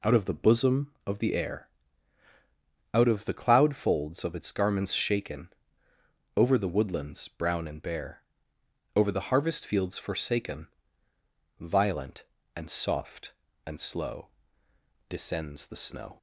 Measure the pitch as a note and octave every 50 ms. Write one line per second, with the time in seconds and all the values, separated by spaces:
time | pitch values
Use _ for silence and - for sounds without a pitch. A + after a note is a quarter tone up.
0 | - G#2+ A#2+ A2+ F#2+ - E2+ - - G#2+ A#2 A#2 - B2+ B2+ C#3 C#3+ - _ _
1 | _ G2+ G2+ G#2 A#2 G#2+ - F2 D#2 - - D2+ - _ _ _ _ _ _ _
2 | _ _ _ _ _ - - _ _ _ _ _ _ _ _ _ _ _ - A2+
3 | A#2+ A#2 A2+ G2+ - - F#2 - - - A#2+ B2+ D3 D3+ C3+ - - A2 F2 D2+
4 | D2 D2+ E2+ - - E2+ E2+ F2 - - - - G2+ G#2+ G2+ G2 G2 - - -
5 | - - G#2 G2+ - - D2+ C#2+ - - _ _ _ _ _ _ _ _ _ _
6 | _ _ _ _ _ _ _ G#2 A2 B2+ C3+ A#2 G2 F2+ E2+ G2+ A2 G2 F2 D#2+
7 | C#2+ D2 D2 - - - _ _ E2 F2 F2 E2+ E2 D#2 D2+ D#2 - F2 E2+ D#2+
8 | C#2+ C#2 - - _ _ _ _ _ _ _ _ _ _ _ _ _ _ _ G#2+
9 | G#2 G2+ F2+ F#2 - - B2+ C#3 D3 D#3+ D#3 - - - G#2+ G2 F#2+ F#2 - -
10 | - - F#2+ - - - A#2+ A#2+ - - - D#2 E2 _ _ _ _ _ _ _
11 | _ _ _ _ _ _ _ _ _ _ _ _ F2 E2+ F#2+ G2 G2+ G#2 F2 C#2+
12 | C2+ - - - - _ _ _ _ _ _ - E2 - - - - - E2 C#2
13 | - - - - - - _ _ _ _ _ _ _ D#2 D#2 D2+ - - - F2
14 | D#2 B1+ - D#2 - _ _ _ _ _ _ _ _ _ _ _ _ _ _ _
15 | _ _ F2+ F2+ - - F2 E2 D#2+ D2 D2 C#2+ - - - - - - - C2
16 | G#1+ - - _